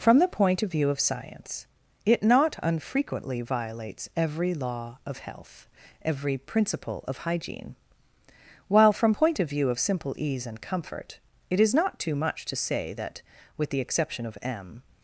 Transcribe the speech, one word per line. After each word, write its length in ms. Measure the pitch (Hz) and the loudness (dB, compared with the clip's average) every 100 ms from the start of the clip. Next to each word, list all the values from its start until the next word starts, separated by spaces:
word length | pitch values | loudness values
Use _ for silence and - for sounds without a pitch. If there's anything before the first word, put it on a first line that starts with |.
From 160 | - 254 | 8 6
the 100 | 349 | 6
point 360 | - 190 185 | 4 2 2
of 80 | 196 | 0
view 180 | 156 143 | 0 0
of 100 | 139 | 2
science, 680 | - 123 - - - - - _ _ _ - | 0 -2 -8 -16 -12 -12 -14 _ _ _ 2
it 180 | 233 | 4
not 320 | 220 254 302 - | 6 4 4 0
unfrequently 800 | 165 165 - 262 277 117 123 123 | -2 -2 -2 -4 -2 -4 -4 -6
violates 680 | 117 127 113 113 110 - - - | -2 -4 -4 -6 -10 -10 -6 -2
every 380 | 160 151 180 | -2 0 -2
law 440 | 165 127 120 117 123 - | 0 -2 -4 -6 -10 -10
of 120 | 131 | -8
health, 480 | - - - - - _ - _ - | -10 -12 -18 -20 -20 _ -20 _ -4
every 320 | 139 143 135 | -2 -2 -4
principle 680 | - 226 214 - - 95 - | -2 0 0 -2 -6 -6 -6
of 120 | - | -6
hygiene. 580 | 170 175 - - - - _ _ _ _ _ _ - - _ | -2 -4 -4 -10 -12 -16 _ _ _ _ _ _ -20 -20 _
While 260 | 208 214 | 8 8
from 200 | 202 220 | 6 2
point 280 | 208 320 294 | 4 2 4
of 100 | 156 | -2
view 220 | 147 135 | 2 0
of 100 | 120 | 2
simple 340 | - - 143 - | 0 0 -2 -2
ease 280 | 147 131 | -2 -2
and 140 | 117 110 | -6 -10
comfort, 640 | - 185 - - - - _ _ _ | -4 -6 -4 -10 -12 -20 _ _ _
it 120 | 185 | 4
is 120 | 214 | 4
not 240 | 254 269 - | 4 0 -4
too 200 | - 143 | -4 -2
much 280 | 156 - - | -2 -4 -8
to 100 | 127 | -6
say 360 | - 123 82 104 | -2 -2 -4 -6
that, 240 | 101 - _ - - - | -8 -10 _ -20 -20 -6
with 120 | 151 | -4
the 100 | 139 | -2
exception 460 | 123 - 151 - | -2 -2 -2 -4
of 120 | 117 - | -8 -6
M. 380 | 131 110 92 113 _ _ | -6 -6 -10 -16 _ _